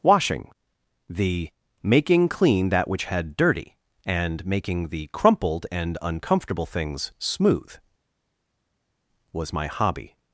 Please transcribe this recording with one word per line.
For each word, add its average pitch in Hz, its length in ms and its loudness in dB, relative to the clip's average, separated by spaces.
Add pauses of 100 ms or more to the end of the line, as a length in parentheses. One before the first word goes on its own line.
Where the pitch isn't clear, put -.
Washing, 151 460 4 (580)
the 87 420 -2 (340)
making 160 440 4
clean 101 420 2
that 90 180 2
which - 180 -4
had 85 320 -6
dirty, 160 400 0 (260)
and 85 400 -2
making 90 440 -2
the 78 260 -8
crumpled 85 580 0
and 85 300 -4
uncomfortable 82 640 -2
things 76 540 -6
smooth, - 560 0 (1600)
was 82 220 -4
my 76 140 -2
hobby. - 500 -4 (160)